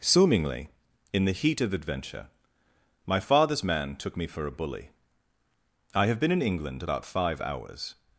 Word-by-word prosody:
"Seemingly, 90 - +5 0.4
in 95 -1 +2
the 95 - +2
heat 150 +11 +1
of 120 -7 0
adventure. 70 -8 -6 0.8
My 95 0 +2
father's 145 +2 +4
man 75 -6 -1
took - - -8
me 85 -2 -4
for 80 -3 -7
a 70 - -5
bully. - - -8 1.0
I 95 - +5
have 115 0 +1
been 155 +6 +3
in 180 - +3
England 75 -8 -3
about - - -3
five - - -2
hours." - - -7
95 Hz, 160 wpm, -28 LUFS, -, 1.0 s, Seemingly